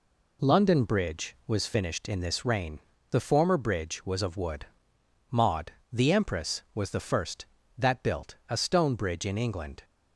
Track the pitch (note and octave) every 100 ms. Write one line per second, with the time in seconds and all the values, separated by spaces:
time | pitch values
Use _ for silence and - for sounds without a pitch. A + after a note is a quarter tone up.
0 | _ _ _ _ C3+ F3 G3+ D#3+ A2+ G#2
1 | E2+ D#2+ - - - G#2+ - A2+ F2+ -
2 | - G2 F2 - B2 A2 E2 D2+ _ _
3 | _ B2+ - D3 F3 F3+ A2+ F2 D#2 -
4 | - F#2 G2 F2 E2+ C#2+ - _ _ _
5 | _ _ _ A#2+ A2 D#2+ D#2 - _ A#2
6 | C3 G3+ G3+ F2+ D#2+ - _ - G2 F#2+
7 | - B2 D#2+ - - _ _ - B2+ B2+
8 | A#2+ D#2 - - - A#2+ - F3+ D3+ A#2+
9 | G2 E2+ G2+ G2 A#2+ F#2 D2+ C2+ _ _
10 | _